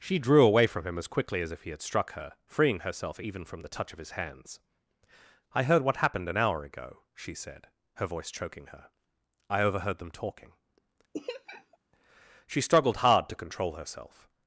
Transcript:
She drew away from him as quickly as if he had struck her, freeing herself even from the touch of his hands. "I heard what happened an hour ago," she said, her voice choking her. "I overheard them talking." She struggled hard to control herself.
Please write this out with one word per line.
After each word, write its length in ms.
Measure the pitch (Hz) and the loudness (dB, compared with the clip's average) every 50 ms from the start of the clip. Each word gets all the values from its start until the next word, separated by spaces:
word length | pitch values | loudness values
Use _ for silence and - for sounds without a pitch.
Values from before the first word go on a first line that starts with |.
| - | -2
She 140 | - 190 | -2 -2
drew 260 | 170 117 120 147 151 131 | 0 4 6 8 10 10
away 220 | 107 104 117 117 | 10 8 6 4
from 220 | 110 - 87 80 | 4 2 -6 -6
him 100 | 87 87 | -4 -6
as 100 | 85 82 | -6 -8
quickly 340 | - - - - - 101 90 | -4 -4 -4 -4 -2 -4 -4
as 100 | 85 80 | -4 -4
if 100 | 82 - | -6 -10
he 80 | - 85 | -10 -12
had 120 | 78 - | -10 -10
struck 320 | - - - 107 95 - - | -10 -2 0 0 0 0 -6
her, 200 | - 73 71 - _ _ | -12 -12 -12 -16 _ _
freeing 320 | _ - - 156 143 107 90 | _ 0 2 2 2 2 0
herself 400 | - 95 87 - - 82 - - | -4 -8 -6 -6 -8 -8 -8 -8
even 260 | 95 107 95 95 85 | -10 -10 -10 -10 -12
from 140 | - - 82 | -12 -12 -14
the 100 | 78 - | -12 -12
touch 240 | - - 101 - - | -6 -6 -6 -8 -8
of 60 | 80 | -14
his 180 | 80 - - | -14 -12 -8
hands. 420 | 98 87 76 69 65 - - - - _ _ _ _ _ _ _ _ _ _ _ - - - _ _ _ _ - | -8 -8 -10 -10 -16 -18 -20 -20 -20 _ _ _ _ _ _ _ _ _ _ _ -20 -20 -20 _ _ _ _ -2
"I 80 | 131 | 0
heard 220 | 131 131 170 160 131 | 2 4 4 4 4
what 140 | 135 - | 2 0
happened 300 | - - 143 - 95 90 | 2 0 0 0 -2 -6
an 100 | 85 87 | -2 0
hour 260 | 104 117 110 87 76 73 | 2 2 2 0 -2 -6
ago," 400 | 71 - - 64 64 - - _ _ _ | -10 -12 -14 -14 -14 -16 -20 _ _ _
she 220 | - - - 80 | -14 -12 -12 -12
said, 320 | - - - 69 - - _ _ _ _ _ _ | -10 -12 -14 -14 -16 -20 _ _ _ _ _ _
her 100 | - 104 | -6 -6
voice 240 | 87 85 82 78 - | -4 -4 -8 -8 -8
choking 420 | - - 90 82 - 78 71 - - | -8 -8 -8 -8 -10 -14 -18 -18 -20
her. 160 | 73 - - _ _ _ _ _ _ _ _ _ _ _ | -20 -20 -20 _ _ _ _ _ _ _ _ _ _ _
"I 140 | _ 101 101 | _ -2 0
overheard 380 | 104 104 95 98 87 101 92 - | 2 0 0 0 -4 -4 -6 -6
them 100 | 87 85 | -10 -14
talking." 440 | - - - 101 - - - - _ _ _ _ _ _ _ _ _ _ _ _ _ - - - 466 523 _ - - - _ _ _ _ _ _ _ _ _ _ _ - - - - - _ | -10 -8 -8 -8 -8 -12 -20 -20 _ _ _ _ _ _ _ _ _ _ _ _ _ -12 -10 -10 -12 -12 _ -20 -20 -20 _ _ _ _ _ _ _ _ _ _ _ -20 -20 -20 -20 -20 _
She 160 | - - 143 | -4 -4 -2
struggled 340 | 127 - - 160 139 127 104 | 2 6 6 6 6 6 0
hard 320 | - - 123 113 101 - | 4 6 6 6 6 4
to 140 | - 110 - | 0 -10 -12
control 320 | 101 80 - - 95 85 78 | -10 -12 -4 -4 -4 -4 -4
herself. 560 | 80 76 - - - 57 - _ - - _ _ _ _ | -8 -12 -12 -12 -14 -16 -18 _ -20 -20 _ _ _ _